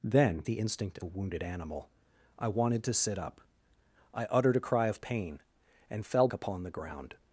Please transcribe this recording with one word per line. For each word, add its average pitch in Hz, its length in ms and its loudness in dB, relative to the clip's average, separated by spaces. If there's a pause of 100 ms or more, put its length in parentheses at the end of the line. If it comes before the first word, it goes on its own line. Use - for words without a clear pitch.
Then, 110 420 4
the 117 140 -2
instinct 107 440 -4
a 92 60 -8
wounded 90 360 -6
animal, 82 460 -6 (480)
I 117 100 -2
wanted 117 380 2
to 123 80 0
sit 104 240 0
up. - 240 -8 (720)
I 117 120 -4
uttered 127 320 6
a 123 40 4
cry 117 260 2
of 107 140 -2
pain, 90 400 -4 (480)
and 107 160 -6
fell 127 260 4
upon 92 320 -4
the 90 60 -8
ground. 78 460 -10 (160)